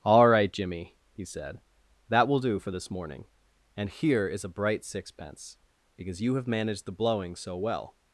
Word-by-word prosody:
"All 115 +3 +10
right, 105 -5 +6
Jimmy," 90 -3 -7
he - - -11
said; - - -11 0.5
"that 120 +2 +6
will 140 -1 +3
do 125 -6 0
for 100 +1 -7
this 90 -1 -8
morning. 80 -8 -10 0.5
And 105 0 -3
here 135 -3 +1
is 100 - -6
a 100 - -8
bright 105 +4 -1
sixpence, - - -12 0.4
because 90 +2 -10
you 125 +3 +1
have 130 -2 -3
managed 110 -3 -2
the 95 - -9
blowing 105 -5 -1
so 90 0 -9
well. - - -5
100 Hz, 185 wpm, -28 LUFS, 90-115 Hz, 0.5 s, All